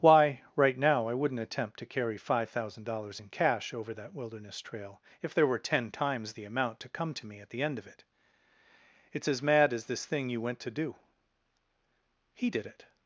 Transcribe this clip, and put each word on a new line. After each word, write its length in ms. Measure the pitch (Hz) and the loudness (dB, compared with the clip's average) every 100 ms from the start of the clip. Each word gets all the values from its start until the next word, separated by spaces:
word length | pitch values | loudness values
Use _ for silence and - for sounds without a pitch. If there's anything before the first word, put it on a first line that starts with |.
Why, 400 | 165 156 151 131 - | 10 10 8 0 -6
right 240 | - 139 127 | 4 4 6
now 280 | 147 139 113 | 4 4 2
I 60 | |
wouldn't 260 | 123 143 127 | 0 0 -2
attempt 380 | 110 - 110 - | -6 -4 -6 -8
to 60 | |
carry 320 | 117 135 117 104 | -6 -2 -2 -4
five 320 | - 123 113 | -2 -2 0
thousand 360 | 120 110 113 | -4 -6 -8
dollars 360 | 107 110 107 98 | -6 -6 -8 -12
in 80 | 104 | -14
cash 460 | - 160 113 - | 0 0 0 -4
over 200 | 123 110 | -8 -8
that 220 | 107 104 | -10 -12
wilderness 460 | 160 117 110 104 - | -10 -10 -10 -12 -14
trail 400 | - 113 101 101 _ - | -12 -10 -12 -14 _ -10
if 140 | 156 | -2
there 120 | - 147 | 2 4
were 120 | 117 | 2
ten 320 | - 143 113 | 0 -2 -2
times 420 | - 143 127 107 | -2 -2 -2 -6
the 120 | - | -10
amount 340 | 104 123 123 - | -6 -2 -2 -4
to 100 | 127 | -14
come 240 | - 160 | -6 -6
to 120 | 143 107 | -6 -12
me 140 | 104 | -16
at 80 | 101 | -10
the 120 | 120 | -4
end 160 | 147 123 | -4 -4
of 100 | - | -10
it! 180 | - _ _ _ _ _ _ _ _ _ _ _ | -20 _ _ _ _ _ _ _ _ _ _ _
It's 160 | 151 - | -4 -2
as 160 | 127 | 0
mad 300 | 147 151 143 | 4 6 6
as 140 | 120 - | 2 -4
this 180 | 120 | -6
thing 240 | - 147 127 | -2 -4 -2
you 100 | 117 | -2
went 220 | 117 120 | -4 -6
to 100 | 123 | -6
do." 240 | 113 156 - _ _ _ _ _ _ _ _ _ _ _ _ _ | -4 -6 -8 _ _ _ _ _ _ _ _ _ _ _ _ _
"He 160 | - 247 | -4 -2
did 200 | 123 104 | -2 -6
it." 180 | - - _ | -16 -20 _